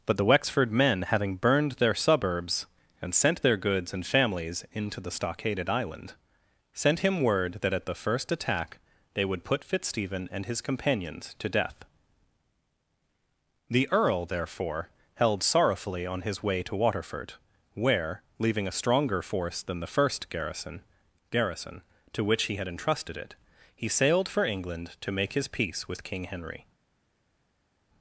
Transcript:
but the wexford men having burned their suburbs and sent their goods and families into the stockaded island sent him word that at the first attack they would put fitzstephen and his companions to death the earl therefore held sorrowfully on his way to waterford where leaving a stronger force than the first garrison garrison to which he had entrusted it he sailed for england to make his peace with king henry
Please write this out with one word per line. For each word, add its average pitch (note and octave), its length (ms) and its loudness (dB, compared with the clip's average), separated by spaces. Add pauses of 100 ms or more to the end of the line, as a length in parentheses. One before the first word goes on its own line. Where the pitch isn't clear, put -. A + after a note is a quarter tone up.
but G#2 120 2
the G2+ 80 4
wexford B2+ 460 4
men A2+ 320 4
having G2+ 320 0
burned C3+ 380 2
their A#2 200 2
suburbs F2+ 720 0 (360)
and F#2 140 -4
sent D#3 260 4
their A#2 160 4
goods F#2+ 360 0
and F#2 120 -6
families F#2 580 0 (100)
into G#2 280 -4
the - 100 -6
stockaded F#2 580 -4
island G2 440 -4 (600)
sent D#3 260 2
him F#3+ 240 2
word F#2+ 380 2
that F#2+ 120 2
at F#2 120 -2
the F2 100 -2
first - 360 -2
attack F#2+ 460 -2 (380)
they G2+ 100 2
would F#2+ 180 -2
put - 220 0
fitzstephen F#2 680 -4
and G2 140 -4
his A#2 160 -4
companions A#2+ 800 -2
to G#2+ 100 -4
death G2 280 0 (1900)
the B2+ 200 4
earl B2 360 2
therefore E2 640 -4 (240)
held G#2+ 280 2
sorrowfully G2 640 2
on F#2 160 -4
his G2 200 -4
way F#2+ 220 0
to - 120 -4
waterford F#2+ 580 -2 (400)
where G2+ 480 0 (160)
leaving G#2+ 300 2
a F2+ 40 -4
stronger B2 500 2
force F2 400 -4
than F2 180 -6
the E2 60 -4
first - 420 0
garrison D#2+ 540 -6 (480)
garrison A2 520 -2 (300)
to A2+ 120 0
which G#2+ 200 2
he G#2+ 120 -4
had F#2 100 -4
entrusted F2+ 500 -2
it - 200 -12 (400)
he A2+ 120 -4
sailed E3 400 4
for G#3 160 0
england F2 560 -4
to - 120 -4
make G2 220 0
his C#3 140 0
peace - 380 -4
with - 180 -8
king F#2 200 -6
henry E2+ 420 -10 (1300)